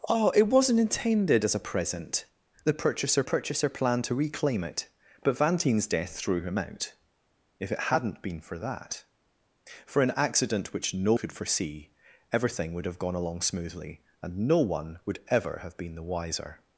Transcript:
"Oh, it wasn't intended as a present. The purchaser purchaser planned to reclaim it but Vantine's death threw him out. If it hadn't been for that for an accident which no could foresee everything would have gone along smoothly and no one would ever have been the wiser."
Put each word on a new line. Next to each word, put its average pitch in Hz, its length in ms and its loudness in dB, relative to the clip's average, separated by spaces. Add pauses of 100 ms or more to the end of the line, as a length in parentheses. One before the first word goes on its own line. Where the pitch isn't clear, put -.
"Oh, 220 220 4
it 214 160 6
wasn't 254 320 6
intended 214 640 4
as 107 100 2
a 104 60 0
present. - 640 -4 (380)
The 151 100 2
purchaser 139 500 0
purchaser 139 480 -2
planned 123 360 0
to - 100 -2
reclaim 139 500 0
it - 240 -8 (340)
but 131 160 2
Vantine's 147 480 2
death 87 280 -2
threw 87 280 0
him 90 160 -2
out. - 340 -6 (680)
If 101 140 -4
it - 160 -4
hadn't 123 320 0
been 85 220 -8
for 87 160 -10
that - 460 -8 (840)
for - 160 2
an 127 140 2
accident 113 580 0
which - 200 -4
no 95 200 4
could 107 180 -2
foresee 78 600 -6 (400)
everything 107 420 -2
would 85 120 -6
have 87 120 -6
gone 90 160 -2
along 87 280 -4
smoothly 80 600 -6 (200)
and 90 260 -4
no 165 100 4
one 82 480 -2
would 98 220 -4
ever 80 340 0
have 85 140 -12
been 85 180 -8
the 82 80 -12
wiser." 82 600 -6 (140)